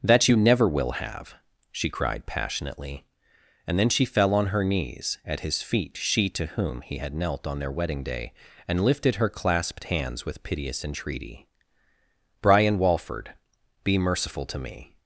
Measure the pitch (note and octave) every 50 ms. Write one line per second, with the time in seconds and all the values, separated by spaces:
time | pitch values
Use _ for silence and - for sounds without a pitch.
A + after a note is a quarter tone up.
0 | - G#2 A2+ A#2+ - - B2 A2 G#2 A2+ B2 A#2+ A#2+ F#2 D2 C#2+ B1+ B1 - -
1 | - - - - - - - - _ _ _ _ _ _ - - - - - -
2 | C#2+ A1+ G#1+ A1 - - - - G#1+ G#1+ - - D2 C#2+ - - C#2+ C#2 C#2 C2+
3 | _ _ _ _ _ _ _ _ _ _ _ _ _ - E2+ F#2 G#2+ A#2+ - -
4 | C3 - - G#2+ G2+ G2 G2+ G#2 G#2 F#2+ G2+ G#2 F#2+ F#2+ G2 F#2+ D2 A#1+ - -
5 | - - - _ _ - D2+ - - D#2 C#2+ - - - - A2 E2 - _ -
6 | - - - A2+ G2+ F#2+ - - E2+ E2 - - G2 D#2 B1 B1 - - D2 B1
7 | C#2+ C#2+ C#2+ D#2+ F2 E2+ C#2+ C#2 - D2+ C#2+ C#2+ C#2+ C2+ C#2 D#2+ F2 D#2+ D2+ C#2
8 | C2 C2 B1 A#1+ A#1 A#1 _ _ - - - - - - F2 F2 G2 A#2+ D3 -
9 | - C3 A#2 - A2+ G#2 - - - F#2+ E2+ E2+ E2+ - - - - - F2 D#2+
10 | C#2 B1+ B1 B1 - - - - _ - - D2 C#2+ C2+ C2 - - D2 D2 -
11 | - - - - - A#1 A#1 - - _ _ _ _ _ _ _ _ _ _ _
12 | _ _ _ _ _ _ _ _ - G2+ G2 G#2 G#2+ G#2+ G#2 F#2 F#2 F#2 E2+ E2
13 | - - B1 A1+ - - - _ _ _ _ _ _ _ _ _ _ G2 G2 F#2+
14 | F#2 F2+ F2+ - - - - D2 C#2 - - C#2+ C2 A#1 G1+ - - - _ _
15 | _